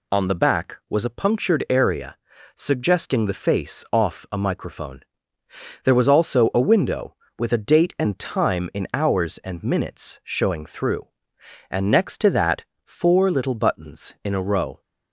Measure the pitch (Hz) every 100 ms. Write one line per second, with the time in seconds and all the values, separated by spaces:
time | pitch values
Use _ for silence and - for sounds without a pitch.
0 | _ 101 95 90 143 90 - - _ 104
1 | 117 - 202 220 - 151 - 127 113 78
2 | 67 - _ - - - - 131 139 180
3 | - 120 104 92 - 120 71 - - 113
4 | 98 - - 98 101 92 87 - 73 67
5 | _ _ _ _ _ - - - - 123
6 | 120 147 165 131 113 120 143 220 113 71
7 | - _ _ - 113 113 104 156 175 -
8 | 156 - - 196 147 90 90 101 95 135
9 | 151 98 85 - 92 87 104 170 104 -
10 | - - - - 104 80 76 - 131 85
11 | - _ _ _ - - _ 95 98 139
12 | 190 - 208 127 85 - - _ _ -
13 | 175 185 190 147 131 113 110 - 78 73
14 | - - 101 98 95 101 73 - _ _
15 | _